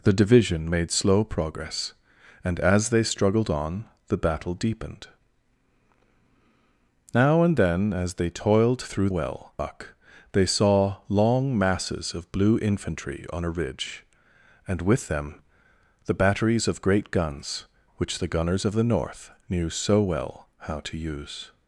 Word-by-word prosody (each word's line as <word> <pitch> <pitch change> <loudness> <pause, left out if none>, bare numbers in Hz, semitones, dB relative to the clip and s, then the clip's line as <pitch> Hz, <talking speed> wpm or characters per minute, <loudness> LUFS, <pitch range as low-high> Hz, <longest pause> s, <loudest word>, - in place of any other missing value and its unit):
The 105 - +5
division 95 -6 +5
made 85 -1 -1
slow 100 +1 +4
progress 80 -7 -5 0.5
and 90 -2 -3
as 105 +5 +4
they 115 -1 +4
struggled 110 -1 +1
on 80 +8 -4 0.2
the - - 0
battle 90 0 -2
deepened. 110 +4 -6 2.1
Now 145 +8 +6
and 170 -1 +4
then 95 - +2
as 90 0 -4
they 85 -1 -2
toiled 115 +6 +3
through 100 -1 -2
well 90 -8 -5
muck - - -9 0.4
they 95 -2 +3
saw 100 0 +4
long 120 +6 +2
masses 95 -4 -1
of 85 +1 -11
blue 105 +4 +3
infantry 100 -7 -4
on 85 +1 -5
a 85 - -2
ridge, 85 0 -6 0.6
and 90 -3 -4
with 110 +9 +2
them 75 -1 -6 0.6
the - - -1
batteries 110 +4 +2
of 95 - -2
great 100 +1 +1
guns 75 -6 -3 0.3
which - - -3
the - - -4
gunners 85 +5 -1
of 105 - 0
the 115 +1 +2
North 115 -4 -2 0.2
knew 85 -3 -2
so 105 +5 +2
well 90 -10 -4
how - - -8
to - - -9
use. 75 -2 -9
95 Hz, 145 wpm, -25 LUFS, 85-110 Hz, 2.1 s, Now